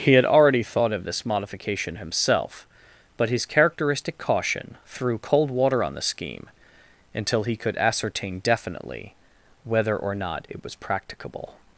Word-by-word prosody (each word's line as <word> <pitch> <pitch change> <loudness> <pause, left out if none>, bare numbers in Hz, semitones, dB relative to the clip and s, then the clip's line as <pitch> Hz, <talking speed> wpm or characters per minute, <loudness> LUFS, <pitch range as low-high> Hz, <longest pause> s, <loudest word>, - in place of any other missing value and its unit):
He 140 - +7
had 130 -1 +9
already 140 -6 +7
thought 115 +1 0
of 95 -3 -5
this 85 - -5
modification 100 -1 -4
himself, - - 0 0.5
but 115 0 0
his 125 - 0
characteristic 150 -3 +2
caution, - - -2
threw 125 -3 -3
cold 145 -1 +2
water 130 0 +2
on 70 - -4
the 65 - -10
scheme - - -4 0.7
until 110 +1 -1
he 115 -1 -3
could - - -4
ascertain 95 -2 -1
definitely 115 +3 -3 0.5
whether 110 -2 +1
or 100 0 -4
not 90 -6 -6
it - - -13
was - - -11
practicable. - - -8
115 Hz, 150 wpm, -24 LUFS, 100-130 Hz, 0.7 s, had